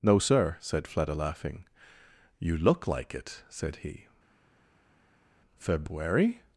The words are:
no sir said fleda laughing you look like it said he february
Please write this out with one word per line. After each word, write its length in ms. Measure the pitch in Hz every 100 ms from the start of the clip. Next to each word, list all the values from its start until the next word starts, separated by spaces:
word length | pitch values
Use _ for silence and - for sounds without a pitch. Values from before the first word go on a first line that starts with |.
no 140 | 104 101
sir 400 | - 135 85 85
said 280 | - 80 -
fleda 260 | - 76
laughing 520 | 76 76 76 - 78 - _ - - - _ _ _
you 160 | 85
look 320 | 80 92 170 -
like 260 | 67 62
it 300 | - - - -
said 280 | - 76 73
he 300 | - - - _ _ _ _ _ _ _ _ _ _ _ _ _ _ _
february 840 | - 82 73 78 80 107 226 233 _